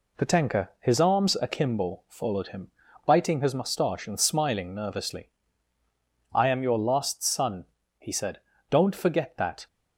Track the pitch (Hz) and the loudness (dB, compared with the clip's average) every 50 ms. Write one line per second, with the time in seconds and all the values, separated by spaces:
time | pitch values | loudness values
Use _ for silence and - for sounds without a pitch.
0 | _ _ _ - 139 - - 170 147 117 - 104 95 - _ _ - 127 120 143 | _ _ _ -4 0 2 2 2 2 2 0 -2 -2 -4 _ _ 0 2 4 4
1 | 160 185 196 196 202 190 - - 135 - - - 156 131 117 104 92 90 87 - | 4 4 4 2 2 0 0 -2 -4 -6 -2 -2 -2 0 0 0 -2 -4 -4 -10
2 | _ _ - - - 110 101 98 92 - - 98 90 - _ _ _ _ - - | _ _ -12 -6 -4 -2 -2 -2 -4 -6 -10 -14 -14 -14 _ _ _ _ -20 -4
3 | _ - 147 175 170 - 165 135 135 135 127 131 120 - - - 156 117 90 - | _ 4 4 4 4 0 -2 0 0 -2 -2 -2 -6 -6 -2 -2 0 -2 -2 -4
4 | - 113 101 - - - - 156 151 147 117 98 90 90 95 104 107 101 92 98 | -8 -10 -2 0 0 0 2 0 0 0 -2 -4 -4 -8 -8 -6 -6 -6 -6 -6
5 | - - - 85 - _ _ _ _ _ _ _ _ _ _ _ _ _ _ _ | -8 -8 -10 -10 -16 _ _ _ _ _ _ _ _ _ _ _ _ _ _ _
6 | _ _ _ _ _ _ - 113 120 135 127 127 131 127 117 113 107 117 131 143 | _ _ _ _ _ _ 0 2 4 4 2 2 2 2 2 2 2 2 2 2
7 | 143 - - _ - - - - 139 120 98 90 82 _ _ _ _ _ _ _ | 0 -2 -6 _ -4 -4 -2 0 -2 -2 -2 -6 -12 _ _ _ _ _ _ _
8 | - - 98 - - 95 80 - _ _ _ _ _ _ - 143 180 202 190 - | -10 -8 -6 -4 -4 -6 -8 -10 _ _ _ _ _ _ 4 4 4 4 0 0
9 | - 180 147 165 139 - _ - 98 85 85 - - _ _ _ _ _ _ | -2 0 0 0 -2 -2 _ -4 -4 -4 -4 -10 -20 _ _ _ _ _ _